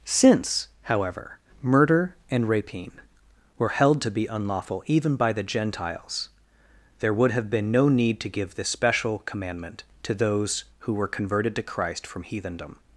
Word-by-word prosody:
Since, 260 Hz, -1 st, +5 dB, 0.2 s
however, -, -, -3 dB, 0.2 s
murder 155 Hz, +7 st, +5 dB
and 120 Hz, -3 st, +1 dB
rapine 105 Hz, -4 st, -3 dB, 0.6 s
were -, -, +1 dB
held 140 Hz, +1 st, +4 dB
to 115 Hz, -, -2 dB
be 110 Hz, +1 st, -2 dB
unlawful 100 Hz, -3 st, -5 dB
even 155 Hz, -1 st, +2 dB
by 115 Hz, -4 st, +2 dB
the 105 Hz, -1 st, -4 dB
Gentiles, 100 Hz, -5 st, -4 dB, 0.7 s
there 110 Hz, -, +1 dB
would 125 Hz, +4 st, +4 dB
have 115 Hz, -2 st, -2 dB
been 110 Hz, -2 st, -1 dB
no 130 Hz, +4 st, +5 dB
need 115 Hz, -5 st, +3 dB
to 105 Hz, -, -6 dB
give 100 Hz, -1 st, -6 dB
this -, -, -3 dB
special 115 Hz, -3 st, +1 dB
commandment 90 Hz, -5 st, -9 dB, 0.2 s
to -, -, -3 dB
those 105 Hz, -2 st, 0 dB, 0.2 s
who 115 Hz, -, -3 dB
were 100 Hz, -1 st, -2 dB
converted 105 Hz, +2 st, -2 dB
to -, -, -1 dB
Christ -, -, -5 dB
from 90 Hz, -, -11 dB
heathendom. 95 Hz, -5 st, -10 dB
110 Hz, 155 wpm, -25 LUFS, 100-125 Hz, 0.7 s, Since